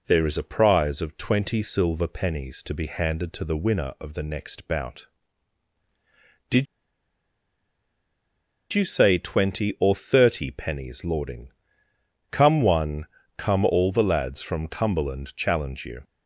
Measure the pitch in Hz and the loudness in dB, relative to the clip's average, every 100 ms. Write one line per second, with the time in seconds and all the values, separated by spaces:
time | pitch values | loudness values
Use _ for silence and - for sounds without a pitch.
0 | - 85 78 78 - - 110 90 76 73 | 2 2 2 -2 -6 2 4 6 2 -2
1 | 80 - - 107 98 110 104 - 87 80 | -6 -8 -2 -2 0 -4 -2 0 0 0
2 | 85 - 90 78 67 - - 80 78 - | -4 -2 -4 -4 -8 -12 -8 -6 -6 -2
3 | 82 80 85 - 80 78 101 101 67 - | -2 -2 -6 -6 -4 -2 0 -2 -4 -8
4 | 76 78 76 76 - - - 80 62 - | -12 -8 -6 -8 -8 -12 -6 -6 -6 -12
5 | - _ _ _ _ _ _ _ _ _ | -20 _ _ _ _ _ _ _ _ _
6 | _ _ _ _ _ 127 139 _ _ _ | _ _ _ _ _ 0 0 _ _ _
7 | _ _ _ _ _ _ _ _ _ _ | _ _ _ _ _ _ _ _ _ _
8 | _ _ _ _ _ _ _ 202 196 - | _ _ _ _ _ _ _ -2 -2 4
9 | 107 90 - 110 98 - 104 - 98 98 | 4 4 2 0 0 0 -4 2 2 2
10 | - 135 123 - 67 - - 73 64 - | 2 6 6 4 -8 -6 -6 -6 -8 -8
11 | 85 80 65 60 62 _ _ _ _ _ | -4 -4 -4 -10 -16 _ _ _ _ _
12 | _ _ _ - 147 156 113 82 78 76 | _ _ _ 4 4 6 4 2 0 -6
13 | 76 _ _ - - 98 98 87 92 95 | -10 _ _ -6 0 2 4 4 2 2
14 | 104 80 65 69 - 80 80 - 110 82 | 2 2 -2 -8 -6 -6 -6 -4 -2 0
15 | 71 67 69 - - 82 69 65 - 60 | -2 -6 -10 -6 -2 -2 -4 -8 -12 -14
16 | - _ | -16 _